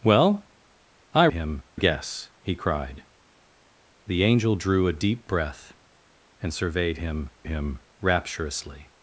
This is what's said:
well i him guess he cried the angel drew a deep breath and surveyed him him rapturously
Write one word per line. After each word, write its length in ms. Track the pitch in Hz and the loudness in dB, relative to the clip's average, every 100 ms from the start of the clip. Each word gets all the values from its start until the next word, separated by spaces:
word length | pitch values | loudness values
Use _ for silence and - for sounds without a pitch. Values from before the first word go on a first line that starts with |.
well 440 | 113 107 180 202 - _ _ _ _ _ _ | 8 6 6 2 -6 _ _ _ _ _ _
i 140 | 156 165 | 4 4
him 320 | 85 78 73 - | 2 -6 -6 -10
guess 560 | - 92 69 - - - _ | 0 0 0 -6 -12 -16 _
he 140 | - | -8
cried 500 | 90 92 76 67 67 - _ _ _ _ _ _ _ _ _ - | -4 -2 -2 -6 -12 -20 _ _ _ _ _ _ _ _ _ -4
the 160 | 90 | 2
angel 340 | 101 117 110 101 | 4 4 2 0
drew 300 | 95 95 92 | 2 2 2
a 60 | |
deep 340 | 76 104 120 - | 0 -2 -4 -4
breath 480 | 90 76 - - - _ _ _ _ _ _ | -2 -2 -8 -20 -20 _ _ _ _ _ _
and 120 | 92 | -8
surveyed 460 | - 90 85 85 78 | -4 -4 -2 -2 -2
him 320 | 82 78 71 _ 80 | -6 -6 -8 _ -8
him 340 | 78 73 71 _ _ | -6 -6 -8 _ _
rapturously 880 | 95 87 - - 76 - - 69 - _ | 0 0 -2 -8 -8 -8 -12 -18 -20 _